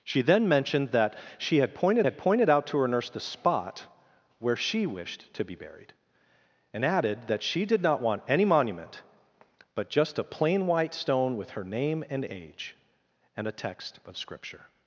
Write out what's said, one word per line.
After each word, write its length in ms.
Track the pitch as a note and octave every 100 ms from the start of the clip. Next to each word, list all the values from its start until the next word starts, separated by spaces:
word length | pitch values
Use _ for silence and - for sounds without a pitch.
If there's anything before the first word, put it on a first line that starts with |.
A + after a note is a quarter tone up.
She 180 | - C3+
then 260 | B2+ G3+ G#3+
mentioned 440 | C#3+ C3+ D3 C#3
that 240 | A#2 G#2+ - - -
she 200 | - D3+
had 180 | B2
pointed 320 | - F3+ A#3
had 180 | C#3+ -
pointed 320 | F#3 A3 G3
out 180 | D3 -
to 100 | D3
her 80 | B2+
nurse 220 | A#2+ -
the 120 | G#2+
spot 640 | - - F3 C#3 F2+ - - _ _ _ _ _
where 180 | A#2+ A#2
she 280 | - A3
wished 480 | F#3+ F#2 E2+ - -
to 120 | -
be 100 | G2
buried, 380 | F2 D2+ D#2+ - _ _ _ _ _ _ _ _
and 120 | G#2+
added 420 | C3+ F#3 A2+ G#2+ A#2
that 160 | G#2+
she 220 | - E3
did 160 | G3+ A3
not 200 | F3 C#3+
want 220 | A#2+ G2+ -
any 160 | D3
monument, 580 | G3+ D#3+ A#2+ F2 E2 - - _ _ _ _ _ -
but 160 | - G2+
just 300 | D3 D#3 -
a 40 |
plain 440 | - - D#3 G3 F#3
white 260 | E3 D#3+
stone 440 | - - C3 C3 A#2
with 140 | F2+
her 120 | A2
name 400 | F#2 A2 D3 D#3 -
and 160 | C3+
age, 500 | B2 F#2+ D#2+ - - - _ _ _ _ _ -
and 100 | G#2+
a 40 |
text 480 | - G#2 F#2 - -
of 120 | - F2+
Scripture. 500 | - - - - - _